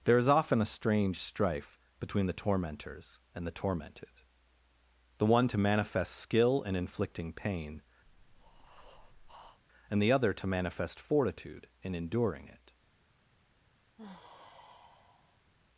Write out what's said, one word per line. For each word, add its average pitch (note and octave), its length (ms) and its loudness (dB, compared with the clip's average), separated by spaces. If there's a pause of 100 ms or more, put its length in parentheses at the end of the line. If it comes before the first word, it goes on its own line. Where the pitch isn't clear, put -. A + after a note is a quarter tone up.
There A#2+ 140 6
is B2 100 4
often C#3+ 340 4
a G#2 40 4
strange G#2 540 0
strife - 580 -2 (220)
between - 260 -2
the F2+ 80 0
tormentors E2+ 840 -4 (160)
and E2+ 100 -8
the E2 60 -4
tormented; - 720 -6 (960)
the G#2+ 80 2
one A#2+ 240 4
to A2+ 80 0
manifest G2+ 580 0
skill B2 480 2
in F#2+ 140 -2
inflicting F2+ 560 -6
pain, D#2 500 -6 (2000)
and G#2 100 0
the G#2+ 120 4
other B2 220 4
to - 120 -6
manifest F2+ 540 -2
fortitude G#2+ 680 -2 (120)
in F#2 140 -6
enduring E2+ 520 -4
it. - 260 -20 (3000)